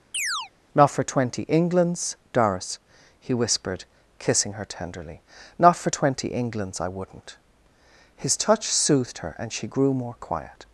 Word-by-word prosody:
Not 145 -2 +8
for 140 -2 -1
twenty 130 -3 -1
Englands, 175 +2 +2
Doris," 105 -6 +1 0.4
he - - -5
whispered, 100 -6 0 0.3
kissing 100 - +2
her 100 -2 -10
tenderly. 90 0 -12 0.3
"Not 175 0 +8
for 175 0 -2
twenty 145 -5 0
Englands, 110 -8 -5
I 90 - -3
wouldn't." 95 0 -13 0.8
His - - +2
touch 215 +1 +2
soothed 140 - +3
her - - -10
and 115 -1 -9
she 110 - -5
grew 135 +4 +1
more 120 -2 -5
quiet. - - -9
125 Hz, 140 wpm, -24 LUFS, 100-155 Hz, 0.8 s, Not